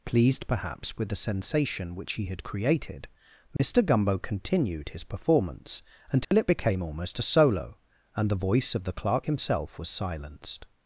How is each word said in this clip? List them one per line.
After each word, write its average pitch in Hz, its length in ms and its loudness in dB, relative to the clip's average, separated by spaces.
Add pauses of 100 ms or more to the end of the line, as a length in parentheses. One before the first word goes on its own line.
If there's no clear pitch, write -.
Pleased, 120 420 2
perhaps, - 500 -4
with 104 120 -4
the 104 60 -2
sensation 98 800 -2
which - 180 -8
he 107 120 -4
had 90 180 -8
created, 113 640 -2 (460)
Mister - 280 4
Gumbo 104 360 2
continued 98 720 -2
his - 140 -10
performance 98 800 0 (280)
until 139 260 4
it 220 100 4
became 101 340 2
almost 82 380 -6
a - 40 2
solo, 107 540 4 (380)
and 107 140 2
the 95 140 0
voice 104 320 2
of 92 100 -2
the - 80 -4
clerk 113 340 -2
himself 117 540 -2
was 85 120 -6
silenced. 76 800 -6 (180)